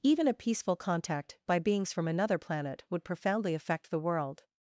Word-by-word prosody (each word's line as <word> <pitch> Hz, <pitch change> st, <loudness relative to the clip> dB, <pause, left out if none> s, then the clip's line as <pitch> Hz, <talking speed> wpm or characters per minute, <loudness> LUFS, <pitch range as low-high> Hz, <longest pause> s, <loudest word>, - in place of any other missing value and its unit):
Even 305 Hz, +2 st, +6 dB
a 255 Hz, -, +6 dB
peaceful 220 Hz, -5 st, 0 dB
contact 170 Hz, -5 st, -2 dB
by 180 Hz, -1 st, +4 dB
beings 195 Hz, +2 st, +2 dB
from 170 Hz, -2 st, -1 dB
another 185 Hz, +3 st, +2 dB
planet 150 Hz, -4 st, -5 dB
would 175 Hz, -3 st, -2 dB
profoundly 195 Hz, +1 st, 0 dB
affect 160 Hz, +1 st, -2 dB
the 165 Hz, -, +1 dB
world. 155 Hz, -4 st, -2 dB
175 Hz, 180 wpm, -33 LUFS, 160-200 Hz, -, Even